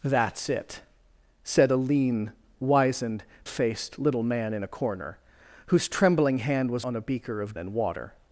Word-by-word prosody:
"That's - - +1
it," - - -4 0.6
said 135 - +5
a - - +5
lean, 130 -5 +1 0.3
wizened, 130 -6 +2 0.2
faced 115 -2 -3
little 135 -5 +1
man 115 -2 -1
in 105 -2 -4
a - - -5
corner, - - -6 0.5
whose 175 -2 +3
trembling 155 -9 +4
hand 130 0 0
was 125 0 -3
on 125 0 -4
a 110 - -5
beaker 120 -3 -5
of 105 +1 -8
and 90 +5 -9
water. 105 -7 -3
125 Hz, 160 wpm, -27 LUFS, 110-135 Hz, 0.6 s, said